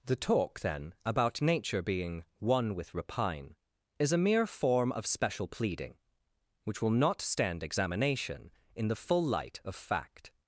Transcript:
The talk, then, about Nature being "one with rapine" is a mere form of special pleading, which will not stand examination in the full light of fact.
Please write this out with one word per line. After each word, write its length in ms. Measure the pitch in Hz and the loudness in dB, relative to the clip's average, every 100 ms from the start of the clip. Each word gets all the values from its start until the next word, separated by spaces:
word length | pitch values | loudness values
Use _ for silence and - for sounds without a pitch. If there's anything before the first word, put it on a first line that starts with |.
The 100 | - | -2
talk, 460 | 127 - 151 87 - | -2 4 4 2 0
then, 340 | 98 73 76 - | -2 -2 -8 -6
about 360 | - 113 117 - | -2 2 2 2
Nature 420 | 147 165 - 101 | 2 2 0 -2
being 420 | 90 92 87 85 - _ | 0 0 -2 -6 -10 _
"one 360 | 107 127 113 | 2 2 2
with 200 | 92 80 | -4 -4
rapine" 640 | 87 - - 101 76 69 - _ _ _ _ | -6 -6 -2 -2 -2 -10 -20 _ _ _ _
is 160 | 143 | 2
a 40 | 170 | 4
mere 280 | 190 220 220 | 4 2 0
form 480 | - 135 123 123 | 0 4 4 2
of 120 | 113 - | -2 -4
special 400 | - 110 - 92 | -2 -2 -2 -6
pleading, 500 | - 110 82 64 - _ _ _ _ _ _ | -2 -2 -2 -8 -12 _ _ _ _ _ _
which 180 | - 104 | -8 -2
will 80 | 110 | 2
not 300 | 117 151 - | 4 4 0
stand 420 | - - 104 85 | -4 0 0 -2
examination 880 | 80 - 92 90 139 135 - 71 - _ _ | -2 0 0 2 0 0 -4 -8 -12 _ _
in 140 | - 110 | -4 -2
the 80 | |
full 300 | 110 - 175 | -2 0 2
light 360 | 160 92 64 - | 2 0 -2 -10
of 100 | 98 | -10
fact. 560 | - - 92 - - - _ | -10 -4 -4 -4 -20 -20 _